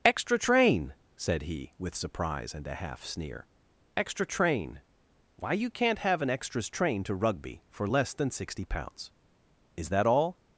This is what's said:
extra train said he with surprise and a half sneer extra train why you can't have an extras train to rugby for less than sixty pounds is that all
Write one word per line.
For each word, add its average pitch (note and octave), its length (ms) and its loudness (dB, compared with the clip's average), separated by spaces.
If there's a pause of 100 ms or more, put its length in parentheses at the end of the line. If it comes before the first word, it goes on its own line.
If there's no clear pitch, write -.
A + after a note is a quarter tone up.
extra A#3+ 360 2
train G3+ 560 4 (200)
said D#2+ 280 -2
he D2 340 -8
with F2+ 160 -6
surprise D2+ 600 -6
and D2 100 -10
a C#2 100 -6
half C#2 300 -10
sneer C2 420 -8 (480)
extra - 300 -2
train G#2 560 2 (540)
why A2 180 -4
you A3 160 -2
can't A3+ 300 0
have F#3 220 2
an C3+ 80 2
extras B2+ 400 -2
train B2+ 340 0
to G2+ 120 -2
rugby E2+ 540 -2
for - 180 -2
less A#2+ 280 2
than C3+ 180 0
sixty - 340 -6
pounds - 460 -6 (680)
is D#2+ 120 -6
that G2 180 4
all D3 320 4 (180)